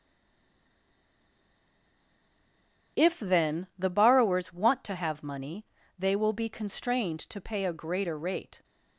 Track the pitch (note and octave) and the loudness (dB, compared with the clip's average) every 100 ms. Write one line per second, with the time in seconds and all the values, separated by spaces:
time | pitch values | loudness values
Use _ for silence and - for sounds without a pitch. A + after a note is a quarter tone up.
0 | _ _ _ _ _ _ _ _ _ _ | _ _ _ _ _ _ _ _ _ _
1 | _ _ _ _ _ _ _ _ _ _ | _ _ _ _ _ _ _ _ _ _
2 | _ _ _ _ _ _ _ _ _ - | _ _ _ _ _ _ _ _ _ 4
3 | E4 - F#3+ F3+ D#3 D#3+ F#3 - F#3 F3+ | 4 4 2 2 4 -2 -6 -4 -2 4
4 | A3 C4 A3 F3+ - F3 G#3+ C4 - F3 | 6 6 4 0 -2 0 2 2 -4 -4
5 | E3+ D3 D3 C#3 C3+ G3 - _ _ - | -4 -4 -6 -6 -6 -10 -12 _ _ -4
6 | F#3+ G3+ G#3+ G#3+ A3+ - G#3 - - B3+ | -2 2 0 0 -4 -4 -6 -4 -2 0
7 | F#3+ D#3+ - G3 - G#3 F#3+ D#3+ D#3+ F#3 | 0 -4 -8 -10 -6 -2 -2 -4 -4 -2
8 | F#3 D3+ E3+ F#3 - - _ _ _ | -2 -4 -4 -4 -8 -20 _ _ _